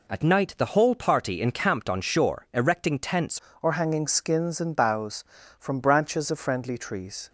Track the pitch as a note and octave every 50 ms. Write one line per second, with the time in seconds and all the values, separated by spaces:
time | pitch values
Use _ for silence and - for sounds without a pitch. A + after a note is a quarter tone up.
0 | _ - G2 - D3 D#3+ F#3 G3+ G3 - - - B2+ - - G3+ A3+ B3+ A#3+ -
1 | - - D#3 B2+ - - F#2 D#2+ G#2+ A#2+ - - - G3+ E3 A2+ - - F#2 F#2+
2 | F#2 - - E3 C#3+ F#2+ C#2 - - _ - B2 A#2+ D#3 F3 - - E3 D3 C3+
3 | - - - F3+ D#3+ - - - - - _ - - E3 D#3 E3+ E3 D#3+ D#3 D#3
4 | D#3 C#3 - - _ - D#3+ D#3+ E3+ E3+ D#3+ - E3+ E3+ D#3 C#3 B2 A2 A2 G#2+
5 | G#2+ G#2 - - - _ - - - - - _ - - C#3 C3 A#2+ C#3 C#3+ D3+
6 | D3+ - - D#3+ D3 - D#3+ - - - C3 B2+ B2 B2+ B2 A#2 - - A2+ F#2+
7 | F#2 F#2+ - - - -